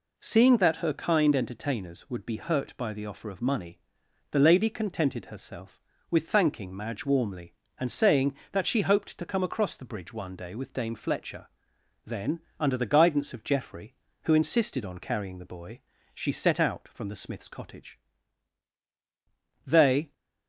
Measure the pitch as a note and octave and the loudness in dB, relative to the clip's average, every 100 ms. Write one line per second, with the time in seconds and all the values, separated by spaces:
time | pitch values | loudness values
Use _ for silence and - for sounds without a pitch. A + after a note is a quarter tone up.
0 | _ _ - A3 B3+ B3 F3 - E3 C#3+ | _ _ 2 6 6 6 4 2 -4 -2
1 | - D#3+ D3+ C#3 A#2 A#2+ D3 A#2+ F2+ E2+ | 0 4 4 2 0 -4 -4 -4 -6 -12
2 | - A#2+ - A2 - D3+ - - A#2 G#2 | -8 -6 -4 -6 -2 -2 -2 -6 -6 -4
3 | G#2 G2 A2 F2+ B2 C3+ F2 - _ _ | -8 -8 -10 -4 -2 -2 -6 -14 _ _
4 | _ _ _ D3 D3 F3+ G#3+ - G#3+ - | _ _ _ 4 6 6 4 -2 -4 0
5 | C#3+ B2 - G#2 - F2+ F#2+ - _ _ | 0 -2 -8 -14 -12 -12 -14 -20 _ _
6 | _ E3 - G#3 E3 C3 F#2 F#2+ G#2+ A2+ | _ -2 2 2 2 0 -10 -6 -8 -6
7 | C#3 C#3 A2 F2+ F2 _ _ _ B2+ - | 0 0 0 -6 -12 _ _ _ -6 2
8 | A3 C#3+ C#3 C#3 - G3 - A3+ D#3+ G3+ | 4 4 2 -4 -4 -4 0 0 2 2
9 | - - F3 F#3+ F3+ - G#3 - A#2+ G#2 | 0 -12 -6 -2 -2 0 -2 -4 -10 -10
10 | E2+ A2+ F#2 F#2 F2+ G#2 C3 - A2+ A2+ | -8 -8 -8 -8 -8 -8 -6 -4 -4 -4
11 | - D3 - F2+ G2+ _ _ _ _ _ | -2 -4 -4 -14 -16 _ _ _ _ _
12 | - A2+ G#2+ E3 _ _ C#3+ B2+ A2+ D3 | -8 -4 -2 -4 _ _ -2 0 4 6
13 | E3+ D3 C#3 A2+ - C#3 - E2+ G2+ _ | 6 4 -4 -12 -2 -2 -2 -14 -14 _
14 | _ _ - D#3 D3+ A#3+ G#3+ C3+ G2+ F2+ | _ _ 2 2 2 0 0 -4 -6 -10
15 | - A2+ G2 F#2 F2 F2+ F2 A#2+ _ _ | -4 -4 -4 -8 -12 -12 -12 -14 _ _
16 | _ - - C3+ F3+ D#3 D3 F2+ - - | _ -6 -4 0 0 2 -2 -2 -14 -10
17 | G2 G#2 - G2 - - G2+ E2+ - - | -8 -8 -10 -12 -10 -14 -12 -14 -18 -20
18 | _ _ _ _ _ _ _ _ _ _ | _ _ _ _ _ _ _ _ _ _
19 | _ _ _ _ _ _ - D#3+ C#3 C3 | _ _ _ _ _ _ 4 6 6 4
20 | D#3+ _ _ _ | -2 _ _ _